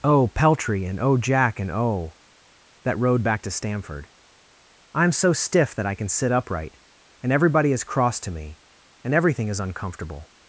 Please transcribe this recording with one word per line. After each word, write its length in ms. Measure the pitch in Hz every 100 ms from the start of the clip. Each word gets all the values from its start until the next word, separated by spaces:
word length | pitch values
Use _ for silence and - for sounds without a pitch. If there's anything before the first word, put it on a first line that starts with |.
Oh, 240 | 143 147 123
Peltry, 600 | - 156 156 - 98 92
and 100 | 95
oh, 160 | 131 131
Jack, 420 | 120 131 123 -
and 100 | 95
oh, 460 | 92 120 98 80 - _ _ _ _ _ _
that 140 | 127 92
road 240 | 123 123
back 220 | 110 107
to 80 | 101
Stamford! 580 | - 110 104 92 73 71 _ _ _ _ _ _ _ _
I 100 | 143
am 80 | 175
so 220 | - 185
stiff 420 | 160 - 180 143 -
that 100 | 98
I 80 |
can 140 | 98 104
sit 240 | - 127
upright, 460 | 123 - 87 78 _ _ _ _ _
and 120 | 123
everybody 400 | 139 165 151 147
is 100 | 127
cross 340 | - - 123 -
to 100 | -
me, 300 | 82 76 78 _ _ _ _
and 100 | -
everything 360 | 151 170 131 107
is 100 | 104
uncomfortable. 680 | 95 90 95 - 80 73 73 _